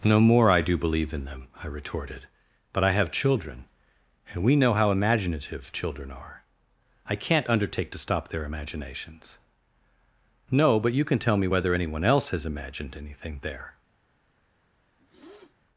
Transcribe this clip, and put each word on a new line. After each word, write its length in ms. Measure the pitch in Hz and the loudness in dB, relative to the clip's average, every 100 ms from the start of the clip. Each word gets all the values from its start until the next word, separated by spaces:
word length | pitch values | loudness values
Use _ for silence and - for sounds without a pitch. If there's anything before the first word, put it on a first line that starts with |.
"No 160 | 107 107 | 6 6
more 300 | 113 120 110 | 6 6 6
I 120 | 87 | 4
do 160 | 82 85 | 2 0
believe 340 | 82 80 76 | 0 -2 -2
in 120 | 76 | -6
them," 240 | 67 67 64 - | -8 -12 -16 -14
I 60 | 80 | -12
retorted, 600 | 73 - 78 69 - - _ _ _ _ | -10 -8 -10 -10 -16 -18 _ _ _ _
"but 100 | - | 0
I 80 | 95 | 2
have 200 | 95 95 | 2 0
children, 540 | - 135 131 80 62 - _ _ _ _ _ - | 0 0 0 -4 -16 -20 _ _ _ _ _ -12
and 100 | 87 | 0
we 120 | 104 | 2
know 180 | 143 127 | 4 4
how 160 | 104 107 | 4 2
imaginative 840 | 98 104 117 92 80 - 69 - | 2 2 0 0 -6 -8 -12 -10
children 380 | - 87 71 67 | -8 -6 -8 -12
are." 340 | 67 - - _ _ _ _ _ _ - | -14 -16 -20 _ _ _ _ _ _ -6
"I 100 | 110 | -6
can't 320 | - 160 120 | 0 0 2
undertake 420 | 113 101 - 85 | 0 0 -2 -6
to 80 | 78 | -8
stop 300 | - 87 - | -2 -2 -2
their 160 | 82 | -6
imaginations." 960 | 76 76 76 78 65 65 - 80 - - _ _ _ _ _ _ _ _ _ _ _ | -6 -8 -8 -10 -10 -12 -14 -16 -18 -20 _ _ _ _ _ _ _ _ _ _ _
"No, 280 | 131 151 110 | 4 6 4
but 140 | 117 | 2
you 100 | 127 | 0
can 160 | 147 127 | 0 2
tell 180 | 120 101 | 2 2
me 120 | 92 | 2
whether 280 | 92 90 | 2 2
anyone 320 | 90 82 78 | 0 -2 0
else 280 | 95 139 - | 2 2 0
has 120 | 87 | -4
imagined 520 | 76 71 69 - 71 73 | -4 -8 -10 -10 -12 -12
anything 420 | 73 76 82 71 | -14 -12 -12 -10
there. 320 | 78 - - _ _ _ _ _ _ _ _ _ _ _ _ _ _ _ 320 415 370 _ _ | -10 -10 -16 _ _ _ _ _ _ _ _ _ _ _ _ _ _ _ -20 -20 -20 _ _